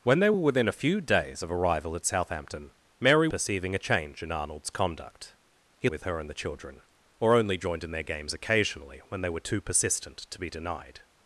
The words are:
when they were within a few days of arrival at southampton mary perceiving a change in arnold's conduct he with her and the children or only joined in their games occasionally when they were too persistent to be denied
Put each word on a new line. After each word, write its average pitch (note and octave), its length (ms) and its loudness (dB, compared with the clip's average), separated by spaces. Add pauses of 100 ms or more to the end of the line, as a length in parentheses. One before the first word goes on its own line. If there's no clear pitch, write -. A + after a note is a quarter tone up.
when C3+ 160 6
they G3+ 120 6
were G#3 100 4
within B2+ 280 4
a - 120 -2
few F3+ 220 0
days D#2 400 2
of E2+ 100 -6
arrival E2+ 420 2
at E2+ 120 -6
southampton D#2 640 -4 (320)
mary D#3 260 6
perceiving F#2+ 460 -2
a F#2+ 60 -2
change E2 420 -2
in E2 80 -10
arnold's D#2 400 -6
conduct - 640 -4 (460)
he B2+ 100 0
with D2+ 160 -4
her F2 140 -2
and D2+ 120 -8
the - 100 -10
children C#2 400 -8 (400)
or A2+ 140 6
only G2+ 240 4
joined E2+ 260 -4
in D#2+ 60 -8
their D#2+ 120 -6
games D2+ 300 -6
occasionally E2 760 0
when G2 120 -6
they F2+ 80 0
were E2 120 -4
too G#2 200 -2
persistent - 560 -2 (140)
to - 80 -12
be F2 100 -6
denied D#2+ 520 -8 (240)